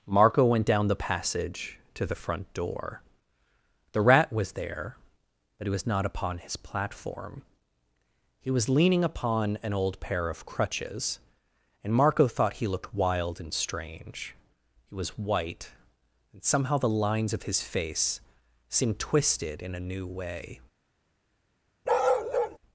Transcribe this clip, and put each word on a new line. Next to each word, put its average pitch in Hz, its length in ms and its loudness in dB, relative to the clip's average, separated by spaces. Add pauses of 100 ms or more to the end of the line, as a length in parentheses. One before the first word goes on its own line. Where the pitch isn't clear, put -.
Marco 107 360 6
went 117 220 4
down 104 220 4
the 101 80 4
passage - 840 -4 (140)
to 98 140 -4
the - 80 -2
front 85 400 -6
door. - 480 -6 (880)
The 107 100 2
Rat 127 320 8
was 104 200 -2
there, 85 440 -8 (600)
but 101 100 -6
he 98 40 -2
was 98 140 -4
not 101 220 0
upon 90 320 -4
his - 160 -10
platform. - 880 -8 (960)
He - 100 -6
was 127 200 2
leaning 175 340 4
upon 110 580 0
an 104 120 -4
old 95 260 0
pair 87 300 -2
of - 160 -8
crutches, - 760 -4 (640)
and 104 100 0
Marco 139 340 6
thought 113 280 0
he 113 120 -4
looked 95 280 -4
wild 90 440 0
and 85 140 -8
strange. - 840 -8 (540)
He - 60 -14
was 92 240 -4
white, 95 520 -2 (600)
and - 100 -20
somehow 139 360 2
the 127 100 2
lines 110 440 2
of 107 100 -4
his - 180 -2
face - 600 -2 (480)
seemed 117 280 0
twisted - 640 0
in 92 140 -6
a 87 40 -6
new 92 280 -6
way. 90 540 -8 (2250)